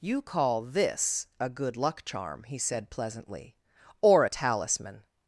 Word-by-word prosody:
"You 260 +9 -2
call 130 - 0
this 125 - +1
a 125 - -1
good 125 -1 -6
luck 150 +5 -2
charm," 95 +3 -8
he 135 +4 -11
said 115 -3 -2
pleasantly, 115 0 -10 0.5
"or - - +9
a - - +3
talisman. - - -2
125 Hz, 150 wpm, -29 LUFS, 115-140 Hz, 0.5 s, or